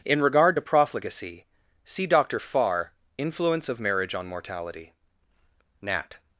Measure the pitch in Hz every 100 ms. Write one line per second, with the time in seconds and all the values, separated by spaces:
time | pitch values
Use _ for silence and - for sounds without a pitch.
0 | - 147 143 147 170 160 - 151 147 117
1 | 95 - 92 85 _ _ _ _ - -
2 | 185 160 135 117 - 135 110 87 85 _
3 | _ - 151 160 170 160 - 117 104 95
4 | 92 95 90 90 - 90 87 82 82 _
5 | _ _ _ _ _ _ _ _ 101 92
6 | - - _